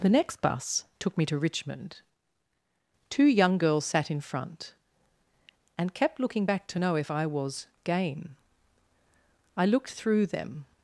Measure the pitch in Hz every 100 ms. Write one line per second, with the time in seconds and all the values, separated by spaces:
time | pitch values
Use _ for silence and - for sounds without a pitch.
0 | 185 254 359 - 143 127 - - - _
1 | 190 - 156 147 156 - 143 135 - -
2 | _ _ _ _ _ _ _ _ _ _
3 | _ - 285 220 185 185 165 151 - 160
4 | 147 147 - 139 170 160 - _ _ _
5 | _ _ _ _ - _ _ - 175 -
6 | 302 - 254 220 196 196 - 175 180 156
7 | 147 151 156 147 139 - - _ - 175
8 | 180 147 - - _ _ _ _ _ _
9 | _ _ _ _ _ - 185 254 - -
10 | 226 214 196 - - 147 143 _